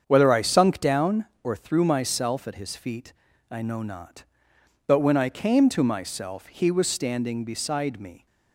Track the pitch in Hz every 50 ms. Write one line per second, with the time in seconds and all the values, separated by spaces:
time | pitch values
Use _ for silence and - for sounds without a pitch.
0 | _ _ 139 135 143 135 123 113 104 - - 180 185 190 185 - - 143 139 143
1 | 156 185 208 220 208 _ _ _ _ 127 107 - _ - 156 165 175 170 151 131
2 | 123 - - - 127 120 123 131 - 113 - 92 101 - - - _ 127 117 117
3 | - - _ _ _ _ _ _ _ _ 113 113 113 113 113 113 110 104 98 87
4 | 85 - _ - - _ _ _ _ _ _ _ _ _ _ _ _ - 139 147
5 | 143 143 147 143 127 127 - - - 214 240 277 277 262 - - 135 117 110 98
6 | 87 - - - 101 92 95 95 - - - - 175 175 180 180 180 - - -
7 | 143 123 123 120 120 120 117 117 113 113 113 - - - 151 143 147 143 120 98
8 | 98 90 85 - _ _ _ _ _ _